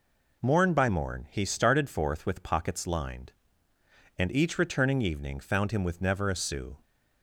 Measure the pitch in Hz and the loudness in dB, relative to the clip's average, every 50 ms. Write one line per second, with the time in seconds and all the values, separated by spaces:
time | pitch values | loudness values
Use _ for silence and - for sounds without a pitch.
0 | _ _ _ _ _ _ _ _ - 123 147 175 185 185 165 143 131 120 98 82 | _ _ _ _ _ _ _ _ 0 4 4 6 4 4 4 4 4 4 2 0
1 | 71 65 64 64 64 - - 110 98 - - - - 113 131 151 - - - - | 0 -2 -6 -8 -10 -6 -4 -4 -2 -2 0 2 4 4 4 4 0 0 -2 -2
2 | 78 73 76 - - 101 90 - _ - 87 80 - - 85 - - 90 85 80 | 0 0 -2 -2 -4 -6 -6 -6 _ -2 -2 -2 -2 -4 -6 -6 -4 -4 -2 -2
3 | 71 64 62 62 64 - _ _ _ _ _ _ _ _ _ _ _ _ _ - | -4 -6 -8 -12 -16 -18 _ _ _ _ _ _ _ _ _ _ _ _ _ -20
4 | _ _ _ - 107 90 - 135 165 170 - - 175 175 - - 131 135 135 135 | _ _ _ -4 -2 0 2 0 0 0 0 -2 -2 -2 2 0 2 2 2 2
5 | 117 90 78 69 71 69 69 71 - - 104 98 104 98 110 104 92 87 82 85 | 2 0 -2 -2 -6 -6 -6 -8 -4 0 0 0 2 0 0 0 -2 -2 -2 0
6 | 95 92 98 95 101 98 92 - - - 78 67 64 64 69 - _ _ _ _ | 0 0 0 0 0 -2 -2 -2 -4 -4 -4 -6 -8 -10 -14 -16 _ _ _ _
7 | _ _ _ _ | _ _ _ _